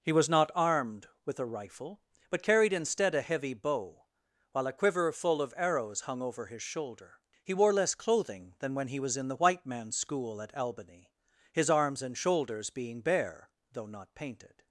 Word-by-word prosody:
He 160 - +1
was 160 -1 +5
not 155 -2 +6
armed 150 - +1 0.2
with 140 - -6
a 130 - -2
rifle, 115 - -11 0.3
but 180 -1 -1
carried 215 +1 +6
instead 185 +2 +1
a 145 - +2
heavy 145 -4 -3
bow, 145 +6 -4 0.5
while 135 -1 -1
a 130 - -3
quiver 180 -5 +3
full 160 -3 +1
of 140 - -7
arrows 165 - -1
hung 130 -2 -6
over 120 -1 -6
his 115 -4 -10
shoulder. - - -8 0.2
He 190 - -3
wore 205 +2 +6
less 195 -3 +3
clothing 100 - -1
than 135 -1 -4
when 135 0 -3
he 135 +2 -5
was 135 -1 0
in 135 -1 -4
the 135 - -4
white 180 +1 +4
man's 120 -2 -5
school 120 -8 -4
at 105 - -12
Albany, 115 -9 -7 0.4
his 160 -1 +3
arms 145 -4 +3
and 125 -2 -7
shoulders 135 - 0
being 120 -2 -8
bare, - - 0 0.2
though 105 - -9
not 100 -4 -15
painted. 135 - -12
140 Hz, 190 wpm, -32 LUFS, 120-170 Hz, 0.5 s, not